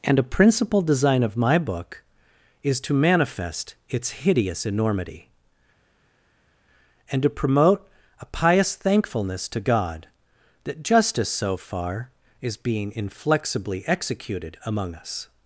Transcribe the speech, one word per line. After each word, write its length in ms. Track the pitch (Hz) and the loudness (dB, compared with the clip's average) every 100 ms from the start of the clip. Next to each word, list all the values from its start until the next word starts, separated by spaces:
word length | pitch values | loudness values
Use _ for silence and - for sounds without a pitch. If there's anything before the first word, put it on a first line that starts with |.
And 140 | - 135 | 4 2
a 60 | |
principal 580 | 131 - 208 214 220 208 | 2 6 6 6 0 0
design 400 | 160 135 139 131 | 2 2 4 4
of 160 | 117 104 | 2 0
my 220 | 120 165 | 2 2
book 440 | 139 85 - - _ _ _ _ _ _ | 0 -6 -8 -18 _ _ _ _ _ _
is 180 | 143 131 | -4 -4
to 120 | - | 0
manifest 800 | 139 160 180 143 - 85 - - - _ | 2 4 4 0 -2 -8 -8 -14 -16 _
its 220 | 123 - | -6 -6
hideous 540 | - 165 151 95 85 | -2 2 2 0 -4
enormity, 640 | 110 101 110 98 90 82 - _ _ _ _ _ _ _ _ _ _ _ _ _ _ _ _ _ _ | -4 0 0 0 -4 -14 -20 _ _ _ _ _ _ _ _ _ _ _ _ _ _ _ _ _ _
and 80 | 135 | 0
to 60 | 143 | 0
promote 580 | - 139 139 160 196 - _ _ _ | 0 0 4 4 4 -4 _ _ _
a 60 | - | -14
pious 500 | - 165 185 190 - | -2 2 2 0 -2
thankfulness 720 | 190 208 - 113 95 92 - | 2 2 2 -4 -4 -6 -6
to 120 | 117 | -4
God 460 | 101 117 87 80 - _ _ _ _ _ | 0 0 0 -8 -16 _ _ _ _ _
that 180 | - 156 | -12 -10
Justice 460 | - 226 214 - 101 | 2 4 4 -2 -4
so 300 | - 101 92 | -4 -4 -4
far 520 | - 92 87 101 123 _ _ _ | -6 -6 -4 -6 -10 _ _ _
is 160 | 123 104 | -10 -6
being 360 | 120 107 104 | -4 -2 -4
inflexibly 880 | 113 101 - 151 151 - 113 101 95 - | -6 -8 -6 -2 0 0 -6 -4 -6 -4
executed 680 | 180 - 117 - 95 85 - | -4 -4 -8 -6 -8 -8 -10
among 300 | - 107 92 | -4 -4 -4
us." 340 | 82 - - - _ | -8 -14 -14 -16 _